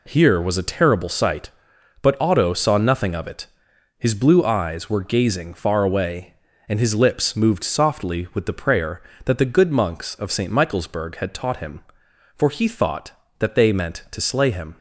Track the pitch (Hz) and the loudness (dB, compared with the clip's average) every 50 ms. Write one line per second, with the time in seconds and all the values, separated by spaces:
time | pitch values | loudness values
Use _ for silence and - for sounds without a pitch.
0 | _ - - 147 170 135 98 85 87 92 87 92 90 - - - 175 151 117 90 | _ -2 2 4 6 6 4 4 0 0 -2 -2 -4 -6 0 2 4 4 4 2
1 | 90 85 - - 117 90 76 78 - - _ _ _ _ _ _ _ _ _ _ | -2 -6 -2 -2 0 -2 -2 -4 -10 -16 _ _ _ _ _ _ _ _ _ _
2 | - 139 139 - 156 165 139 123 95 87 90 - - 117 104 104 107 123 131 - | 2 2 2 2 0 2 2 4 2 2 0 0 0 2 2 4 4 2 0 0
3 | - 92 82 82 80 - - - - _ _ _ _ _ _ _ _ _ _ _ | -2 -4 -4 -6 -8 -10 -12 -16 -18 _ _ _ _ _ _ _ _ _ _ _
4 | - 120 110 101 123 147 175 180 - 113 113 101 87 80 82 85 - - 107 101 | -2 -2 0 2 4 6 6 6 4 2 0 -2 -2 -4 -6 -8 -6 -4 -4 -4
5 | 95 - 113 120 123 117 92 92 82 87 85 - - 104 104 107 101 95 92 98 | -2 0 0 2 2 2 0 -2 -8 -12 -14 -4 -2 0 2 2 2 2 2 0
6 | 92 87 87 87 90 - _ _ _ _ _ _ _ - 107 107 123 110 107 107 | -2 -2 -6 -10 -12 -16 _ _ _ _ _ _ _ -4 -2 0 0 0 2 4
7 | 127 123 - - - - - 110 110 113 104 92 - - - - 151 156 147 - | 4 4 4 0 -6 -4 0 2 2 2 2 0 -4 -6 0 0 0 0 0 -4
8 | - 90 87 85 87 - - 101 90 - 85 - - 139 131 95 80 78 82 - | -6 -6 -4 -6 -6 -6 -8 -6 -6 -6 -10 -4 -2 0 0 0 0 -4 -8 -12
9 | - - - - - - 127 - 139 127 120 185 190 175 147 127 104 85 85 - | -16 -20 -20 -8 -4 -4 0 0 0 2 4 2 2 4 2 0 0 0 -4 -8
10 | - - - - - 82 - - 95 - 104 131 160 - - 92 80 - - 82 | -12 -14 -10 -10 -8 -6 -4 -6 -4 -2 0 0 0 0 -2 -4 -4 -4 -8 -8
11 | 80 85 - - 98 92 - - - 127 127 - - 76 71 80 _ - _ _ | -8 -8 -8 -8 -8 -8 -8 -8 -6 -6 -6 -6 -10 -12 -14 -16 _ -20 _ _
12 | _ _ _ _ _ _ _ - 147 143 - - 226 220 - - - 82 71 76 | _ _ _ _ _ _ _ 0 0 0 2 0 -2 -2 0 0 0 0 0 -6
13 | - - - _ _ _ _ _ 110 104 - 131 113 110 101 95 87 82 78 - | -12 -16 -20 _ _ _ _ _ -4 0 4 4 4 4 4 0 -2 -4 -8 -12
14 | - - - - - - - 127 139 131 98 90 82 80 80 _ | -16 -14 -10 -8 -6 -4 0 0 0 0 0 -4 -10 -12 -14 _